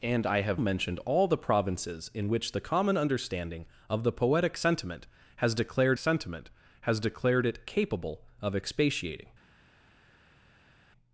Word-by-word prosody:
And 120 -2 0
I 100 0 +3
have 100 -2 -1
mentioned 90 -3 -1
all 190 +4 +3
the 160 -4 +3
provinces 90 -7 -1
in 105 -2 -3
which 115 +1 0
the - - -2
common 195 +1 +2
understanding 95 - -2 0.2
of 110 +1 -1
the 120 - +2
poetic 165 +8 +2
sentiment 155 - -1 0.3
has 120 -2 +2
declared 130 +2 +2
sentiment 120 - -2 0.3
has 110 -2 +1
declared 125 +3 +2
it 115 0 -2
capable 205 - -3 0.2
of 100 -1 -2
expatiating. 140 - -1
115 Hz, 135 wpm, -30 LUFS, 100-140 Hz, 0.3 s, I